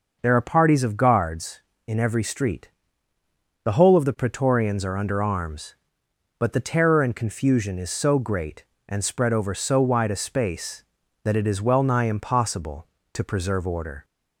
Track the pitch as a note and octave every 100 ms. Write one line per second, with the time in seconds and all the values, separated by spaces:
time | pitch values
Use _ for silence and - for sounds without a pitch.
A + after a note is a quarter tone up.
0 | _ _ B2 B2 - E3 D#3+ D3 B2 G#2
1 | B2+ A2+ E2 E2 - - _ _ - A2
2 | A#2 A2+ G#2+ - C3 C#2+ - _ _ _
3 | _ _ _ _ _ _ A2+ G#2 F#3 F3+
4 | C#3 - B2 - C3+ B2 G#2+ G2+ F#2+ F#2+
5 | G2+ G2+ G#2 F#2+ E2 D#2 - _ _ _
6 | _ _ _ _ A2+ B2+ - D#3+ E3 D#3
7 | C3 A2 A2 - C3+ B2+ G2+ F2+ F2 -
8 | D3 C#3+ A2 G2 D#2 - _ _ - G2+
9 | G2 - A#2+ A2+ G2 F#2 - C3+ B2+ A#2+
10 | A2 G2 - C3+ A2 D#2+ - - _ _
11 | _ _ A2 G#2+ G#2+ G2 A2 B2+ C3+ B2
12 | A#2 G#2+ - B2+ A2+ F#2+ D#2+ C#2+ - _
13 | _ - G2 G2+ F2+ F#2+ F2+ E2+ D#2+ C#2
14 | _ _ _ _